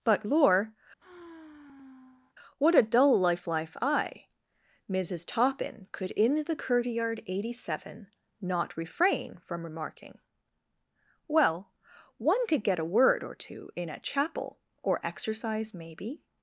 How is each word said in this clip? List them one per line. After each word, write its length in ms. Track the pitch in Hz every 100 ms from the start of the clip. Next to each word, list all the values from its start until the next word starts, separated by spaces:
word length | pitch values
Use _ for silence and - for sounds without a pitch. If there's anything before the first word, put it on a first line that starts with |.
"But, 220 | - 202
Lor', 480 | 208 302 262 185 220 _ _ - - 359 339 330 311 302 294 277 269 262 - _ _ - - _
what 160 | 302
a 80 | 320
dull 380 | 220 233 285 220
life 260 | 180 175 -
life 300 | 160 160 -
I" 460 | 269 302 - - _ _ _ _ _ _ -
Missus 380 | 185 175 175 -
Toppin 640 | - 262 277 - - 185
could 200 | - 185
IN 320 | - 226 302
THE 120 | 302 311
COURTYARD 680 | - 240 247 226 226 226 220
eighty 440 | 185 226 240 -
seven 380 | 156 - 151 190 _ _ _
not 380 | 185 175 160 -
refrain 640 | 165 - 370 220 - 175
from 240 | - 170
remarking." 560 | 165 160 156 - - - _ _ _ _ _ _ _ _ _ _ -
Well, 460 | 311 214 165 202 _ _ - - _
one 300 | 233 466 466
could 180 | 285
get 160 | 202 175
a 60 | 160
word 380 | 202 254 -
or 120 | 120 -
two 340 | - - - -
in 140 | 170
at 140 | -
chapel 580 | - 277 302 - - - _ _
or 240 | 196 180 -
exercise, 680 | - - 214 226 214 214
maybe?" 480 | 175 165 160 202 320 _ _